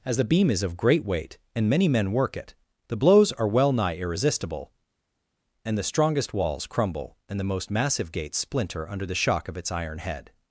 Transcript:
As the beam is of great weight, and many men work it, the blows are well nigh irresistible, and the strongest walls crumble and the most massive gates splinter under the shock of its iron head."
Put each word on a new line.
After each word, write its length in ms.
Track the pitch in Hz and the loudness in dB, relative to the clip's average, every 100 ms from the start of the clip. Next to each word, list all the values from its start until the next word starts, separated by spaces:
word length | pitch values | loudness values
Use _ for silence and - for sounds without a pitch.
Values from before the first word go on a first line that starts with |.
As 140 | 131 | -2
the 100 | 120 | -2
beam 240 | 117 170 185 | 2 4 4
is 140 | 92 | 2
of 140 | 95 87 | -2 0
great 280 | 113 156 | 2 2
weight, 340 | 104 87 - - _ 120 | 2 -4 -4 -18 _ 0
and 120 | 107 | 2
many 200 | 151 190 | 4 4
men 240 | 120 98 | 2 2
work 240 | 117 135 - | 0 -2 -4
it, 180 | - _ _ _ _ | -12 _ _ _ _
the 100 | 113 | 2
blows 360 | 147 208 208 | 6 6 6
are 160 | - 110 | 2 2
well 240 | 113 143 | 4 4
nigh 240 | 127 92 85 | 2 0 -2
irresistible, 720 | 90 87 139 - 85 76 67 _ _ _ _ _ _ _ _ _ | -4 0 0 -2 -6 -8 -10 _ _ _ _ _ _ _ _ _
and 120 | 113 107 | -4 -4
the 60 | |
strongest 500 | 92 - 156 147 120 | -2 2 2 2 -2
walls 320 | 101 85 67 | -2 -2 -2
crumble 520 | - - 104 78 65 _ _ | -4 -2 -2 -4 -10 _ _
and 120 | 98 | -4
the 120 | 98 | -2
most 200 | 95 - | -4 -2
massive 420 | 104 139 - 85 | -2 0 -2 -4
gates 260 | 87 76 - | -6 -6 -8
splinter 480 | - 139 92 80 80 | -4 -4 -4 -6 -8
under 200 | 98 92 | -8 -6
the 80 | |
shock 340 | 90 - 87 - | -2 -2 -2 -4
of 80 | 87 | -10
its 160 | - | -8
iron 280 | 85 80 80 | -6 -6 -8
head." 320 | 95 71 - _ _ | -8 -8 -12 _ _